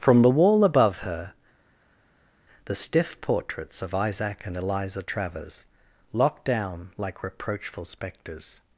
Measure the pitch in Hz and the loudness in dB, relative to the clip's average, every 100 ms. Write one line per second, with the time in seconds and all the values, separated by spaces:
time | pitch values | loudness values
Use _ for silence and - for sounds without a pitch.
0 | 135 120 123 135 185 214 202 143 110 92 | 8 8 8 6 6 6 4 6 4 2
1 | 101 85 90 _ _ _ _ _ _ _ | -8 -8 -10 _ _ _ _ _ _ _
2 | _ _ _ _ _ _ - 101 - 160 | _ _ _ _ _ _ -8 -6 0 0
3 | 170 - - 107 - - 80 - 90 95 | 0 -6 -2 -2 -2 -12 -12 -10 -4 -2
4 | 107 98 104 101 98 90 92 98 98 95 | -2 -2 -6 -6 -8 -4 -4 -4 -4 -8
5 | 92 - 92 82 76 - - _ _ _ | -6 -6 -6 -8 -12 -16 -20 _ _ _
6 | _ 110 143 - - 117 98 87 90 - | _ 0 0 0 -2 -2 -2 -8 -14 -8
7 | 98 - 95 _ - 101 - - 85 - | -8 -8 -12 _ -6 -6 -8 -12 -14 -10
8 | 95 - - 80 - - _ | -12 -12 -14 -14 -14 -18 _